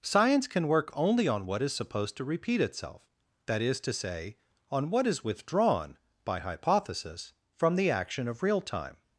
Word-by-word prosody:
Science 250 +6 +5
can 180 -4 0
work 155 0 +3
only 205 - +3
on 100 -2 0
what 95 +5 -3
is 140 0 0
supposed 105 -1 -4
to 135 - -5
repeat 170 - -1
itself - - -3 0.4
that 110 -1 -1
is 130 +3 +1
to 130 - -3
say, 90 +1 -6 0.3
on 140 +2 -1
what 250 +7 +3
is 210 - 0
withdrawn, 110 -3 +1 0.3
by - - -3
hypothesis, - - -2 0.2
from 165 +1 +3
the 190 -1 +4
action 130 -3 -2
of 120 -1 -7
real 200 +1 +3
time. 195 - -7
150 Hz, 175 wpm, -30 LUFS, -, 0.4 s, Science